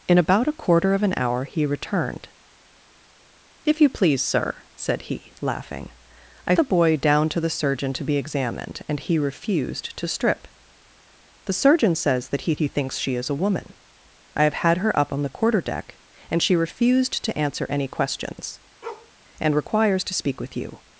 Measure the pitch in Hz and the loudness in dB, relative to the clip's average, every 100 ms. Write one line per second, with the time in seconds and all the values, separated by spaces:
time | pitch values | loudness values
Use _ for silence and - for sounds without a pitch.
0 | - 180 165 196 254 - - 170 190 196 | 6 4 6 2 2 -2 4 4 4 2
1 | 208 - 123 123 135 - 147 143 - 190 | 2 0 0 0 -2 -2 0 -2 -2 -2
2 | 131 - - - - _ _ _ _ _ | -2 -6 -14 -20 -20 _ _ _ _ _
3 | _ _ _ _ _ _ - 302 294 - | _ _ _ _ _ _ 0 4 4 6
4 | 175 135 - 127 - - - - - 127 | 2 2 2 0 0 -6 -14 -8 -2 -2
5 | - 143 - - 139 - - 69 - - | -2 -6 -8 -6 -4 -4 -8 -10 -10 -16
6 | - - - - - 180 285 175 165 156 | -20 -20 -20 -10 2 2 4 4 4 4
7 | 151 147 156 170 160 - 143 135 135 131 | 4 4 4 0 -2 0 -2 0 -2 -4
8 | 139 143 139 139 127 98 - - - 147 | 0 -2 0 -2 -2 -4 -8 -10 -6 -6
9 | - 160 143 - - 180 123 127 - - | 0 0 0 -4 -2 0 0 -6 -10 -8
10 | 170 - 226 - - - _ _ _ _ | -6 -2 0 -2 -6 -20 _ _ _ _
11 | _ - _ _ - 190 277 320 202 160 | _ -20 _ _ -6 0 2 2 2 0
12 | 151 127 - 139 - 151 143 - 135 - | 0 -2 -2 -6 -4 -2 -2 -2 -4 -6
13 | - 123 123 143 196 196 - - _ _ | -4 -4 -4 -2 -2 -2 -6 -20 _ _
14 | _ _ _ - 151 - 170 170 214 - | _ _ _ 0 0 2 0 2 0 0
15 | 147 143 143 - 226 220 131 76 - - | -2 -2 -4 0 0 2 -2 -8 -10 -20
16 | - - - 170 - 175 165 - 240 254 | -20 -20 -4 -2 2 2 0 0 2 4
17 | 254 - - - 147 - 151 143 135 - | 0 -4 -4 -2 -2 -2 -4 -2 -2 -2
18 | 135 - - - - - _ _ 466 427 | -4 -4 -8 -8 -12 -14 _ _ -12 -12
19 | - _ - - 156 147 - 220 214 190 | -18 _ -20 -4 0 0 0 0 2 0
20 | - - - 131 123 - - - - | -2 -4 -4 -4 -6 -6 -8 -12 -20